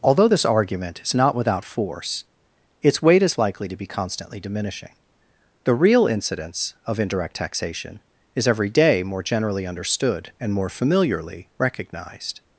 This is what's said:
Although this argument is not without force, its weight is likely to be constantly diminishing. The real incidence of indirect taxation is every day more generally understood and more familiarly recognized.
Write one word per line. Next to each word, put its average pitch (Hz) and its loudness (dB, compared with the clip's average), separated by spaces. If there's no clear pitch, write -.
Although 156 6
this 220 2
argument 95 0
is - -8
not 131 4
without 113 0
force, - -8
its 147 4
weight 175 6
is 180 0
likely 104 -2
to 92 -8
be 98 -8
constantly 95 -8
diminishing. 101 -8
The 127 4
real 202 6
incidence 90 -4
of 110 -4
indirect 92 -2
taxation 85 -8
is 117 -2
every 107 2
day 139 4
more 95 -6
generally 104 -2
understood 90 -4
and 110 -4
more 95 -2
familiarly 101 -2
recognized. - -6